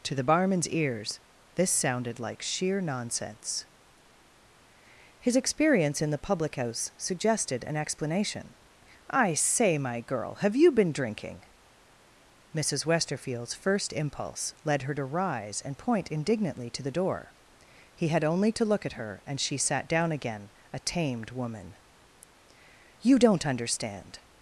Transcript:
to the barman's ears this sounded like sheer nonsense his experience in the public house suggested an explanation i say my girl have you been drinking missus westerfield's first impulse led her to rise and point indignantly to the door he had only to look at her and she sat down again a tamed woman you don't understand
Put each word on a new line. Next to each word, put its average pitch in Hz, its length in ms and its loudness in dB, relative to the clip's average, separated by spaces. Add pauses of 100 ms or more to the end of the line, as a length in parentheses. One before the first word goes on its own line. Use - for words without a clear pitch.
to - 120 -6
the 131 80 0
barman's 175 440 4
ears 127 520 -2 (360)
this 180 140 2
sounded 123 500 0
like 110 220 -6
sheer 190 400 -2
nonsense 127 840 -4 (1500)
his 240 160 2
experience 247 680 2
in 151 80 0
the 147 80 0
public 160 380 -2
house 120 420 -4
suggested 185 680 -2
an 151 140 -4
explanation 156 800 -4 (560)
i 202 240 4
say 180 420 4
my 123 240 -2
girl - 340 -4
have 208 200 0
you 320 160 8
been 208 200 4
drinking 107 540 -6 (1040)
missus 147 320 -2
westerfield's 139 680 -2
first - 400 0
impulse - 720 -4
led 143 200 0
her 139 120 -4
to 139 100 -4
rise 131 560 -4
and 139 160 -8
point 220 340 -2
indignantly 151 600 0
to - 100 -10
the 131 100 -4
door 160 440 -2 (580)
he 175 140 0
had 156 160 2
only 185 300 2
to 233 120 0
look 208 220 0
at - 60 -6
her 107 340 -8
and 139 120 -4
she - 180 -2
sat 135 300 0
down 165 240 2
again 110 380 -6 (240)
a 135 60 -8
tamed 127 520 -2
woman 113 440 -8 (1300)
you 254 180 6
don't 208 260 6
understand 117 760 -4 (200)